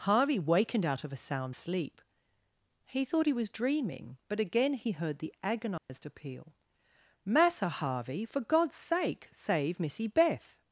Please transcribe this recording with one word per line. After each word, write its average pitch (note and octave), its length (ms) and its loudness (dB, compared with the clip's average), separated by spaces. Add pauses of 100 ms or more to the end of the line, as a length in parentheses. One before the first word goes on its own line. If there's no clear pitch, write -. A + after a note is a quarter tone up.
Harvey B3 340 4
wakened F3 440 2
out C#3+ 200 0
of C3+ 100 -8
a C3 100 -8
sound C3 320 -4
sleep. - 480 -4 (840)
He C4+ 180 -2
thought D#4+ 220 2
he D4+ 60 4
was A#3 160 0
dreaming, A#3+ 680 -2 (120)
but G#3 100 -2
again A#3 360 2
he - 180 -2
heard D3+ 260 -2
the - 240 -8
agonized G3+ 640 -4
appeal: B2+ 480 -12 (720)
"Massa C#4+ 440 2
Harvey, C3+ 560 -2
for C#4 160 -4
God's D#4+ 360 2
sake, - 560 -2
save E3 480 0
Missy F3 260 -4
Beth." C#4+ 520 2 (140)